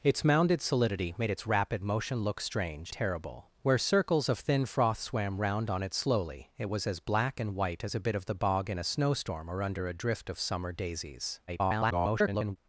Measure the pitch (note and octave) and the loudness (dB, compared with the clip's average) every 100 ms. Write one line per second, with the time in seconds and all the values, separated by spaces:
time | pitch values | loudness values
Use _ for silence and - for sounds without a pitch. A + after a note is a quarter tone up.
0 | C#3+ - D3+ D3+ E3+ E3+ - B2+ A#2 F#2+ | 4 4 4 6 6 2 2 2 2 2
1 | F2 F2+ A2+ G2 A2 G#2 G2 G#2 G2+ G#2+ | -2 0 -2 -2 2 2 2 -2 0 -2
2 | - B2 G#2+ - - A2+ F2 D2+ E2+ - | 0 -2 -2 -2 -4 -2 -4 -6 -12 -4
3 | G#2 F2 D2+ A#1+ - _ C3+ B2+ - G3 | -2 -2 -6 -12 -18 _ 2 2 4 2
4 | F3+ D#3+ - A#2 - C#3 C3 - A#2 A2 | 4 0 2 -2 0 0 2 2 2 2
5 | - A2+ G2+ F#2+ G2+ G#2 A2 F#2 F#2+ - | -4 -2 -2 0 0 0 0 -2 -2 -2
6 | C#3 A2+ E2+ C2+ - - G2+ G#2 G#2+ E2 | 0 0 0 -8 -16 -8 -4 -2 -2 -4
7 | - G#2+ B2+ - A2 F#2+ F#2 E2+ G#2 A2 | 0 2 2 -2 -4 0 -2 -2 -4 -2
8 | G#2 G2+ - G2 G2+ F#2+ F#2+ F2+ E2 - | -2 -2 -4 0 2 2 0 -4 -2 0
9 | C#3+ C#3 - D#2+ D#2+ F2+ G2 F#2+ F2+ E2+ | 0 0 -2 -6 -4 -2 -2 -2 -4 -2
10 | A#2 A2 - E2+ - F2+ F2+ E2+ F2+ E2 | -2 -2 -4 -6 -4 -2 -2 -4 -4 -4
11 | D#2 B1+ - - - F2 F#2+ G#2+ A2 F2 | -8 -8 -10 -10 -10 0 2 4 2 2
12 | F#2 A2+ G2+ G2 G2+ F#2+ | 0 2 2 2 -2 -6